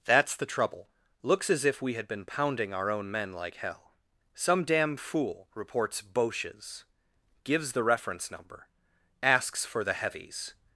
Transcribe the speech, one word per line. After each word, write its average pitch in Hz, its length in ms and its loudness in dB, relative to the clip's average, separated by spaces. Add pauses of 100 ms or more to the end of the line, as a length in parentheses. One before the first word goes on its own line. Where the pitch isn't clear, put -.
"That's 131 300 6
the - 100 -4
trouble. 107 440 -2 (320)
Looks 180 280 2
as 151 160 2
if 139 160 2
we 131 120 -2
had 113 140 -6
been 101 180 -6
pounding 123 480 -2
our 95 160 0
own 101 220 -2
men 101 220 -4
like 87 220 -6
hell. - 380 -10 (400)
Some 180 300 2
damn 156 340 2
fool 95 560 -2
reports 107 480 -2
'Boches.' 104 840 -2 (580)
Gives 147 300 0
the 123 100 2
reference 110 480 2
number. - 360 -16 (540)
Asks 131 440 2
for 113 180 -2
the 95 100 0
'Heavies'. - 600 -6 (220)